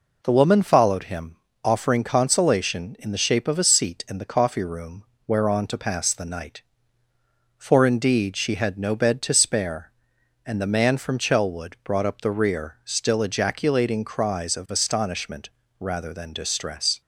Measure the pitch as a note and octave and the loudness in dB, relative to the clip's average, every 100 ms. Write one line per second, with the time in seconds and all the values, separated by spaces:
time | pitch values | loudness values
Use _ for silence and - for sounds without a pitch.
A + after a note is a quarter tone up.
0 | _ _ - B2 D3+ G#3 - C#3+ A2 F#2+ | _ _ 2 4 6 6 6 6 6 2
1 | - F2 E2 D#2+ _ _ A2+ A#2 - A#2+ | -6 -10 -10 -16 _ _ 0 0 2 0
2 | - B2+ C3 - F3 G2+ - F2+ F2+ - | 2 0 2 2 4 2 0 -6 -8 -10
3 | A2 G2+ - A#2+ - D#3 F3+ - G2 E2+ | -8 -4 0 0 0 0 2 2 0 -6
4 | - F#2+ G2+ - A#2+ - F2 E2+ E2 F2 | -10 -10 -2 2 2 0 -6 -6 -10 -14
5 | _ _ - G#2+ G#2+ G#2 G#2 A2 A2+ F2+ | _ _ -2 0 2 0 -2 -4 -4 -2
6 | - - F2 F2 D2+ - _ _ _ _ | -4 -4 -8 -10 -10 -16 _ _ _ _
7 | _ _ _ _ _ _ - C#3 C3 A#2+ | _ _ _ _ _ _ 4 6 6 4
8 | C3 B2 G2+ F#2+ - G#2+ A2 G2 G2+ A2 | 2 2 0 -2 -4 -2 -2 -2 -4 2
9 | A#2 B2 - C#3 - A2+ F2+ D#2+ - _ | 0 0 0 2 2 0 -2 -6 -12 _
10 | _ _ _ _ - G#2 G2 G#2+ A#2+ C3+ | _ _ _ _ -6 -4 0 2 2 2
11 | - B2+ - B2 G2+ E2+ E2+ - - G2 | -4 -4 0 2 2 -4 -12 -14 -4 -2
12 | G2+ - A2 G#2 G#2+ E2+ D#2 - - - | -2 -2 -4 0 0 0 -8 -14 -8 -4
13 | - A2+ G#2 G2+ G2+ - D3+ C3+ A#2+ A2 | 0 0 0 0 -2 0 0 2 0 -2
14 | G#2+ - G#2+ F#2 E2+ - F2+ G2+ - A2+ | -4 -2 -2 -2 -4 -6 -4 -4 0 0
15 | G#2 E2+ - D#2 - _ _ _ F#2+ F2 | -2 -4 -8 -12 -16 _ _ _ -6 -6
16 | E2 E2 E2 D#2+ D#2 - D#2 D2+ - - | -8 -12 -12 -8 -6 -6 -6 -4 -4 -4